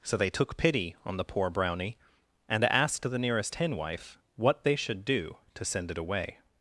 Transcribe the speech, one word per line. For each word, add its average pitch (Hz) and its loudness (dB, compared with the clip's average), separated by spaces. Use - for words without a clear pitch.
So - 0
they 95 2
took - -2
pity 113 2
on 95 -4
the 92 -2
poor 95 0
Brownie, 90 0
and 110 4
asked 127 2
the 123 -2
nearest 120 0
henwife 85 -4
what 120 2
they 143 2
should 101 -4
do 113 0
to - -8
send 87 -4
it 85 -4
away. 90 -4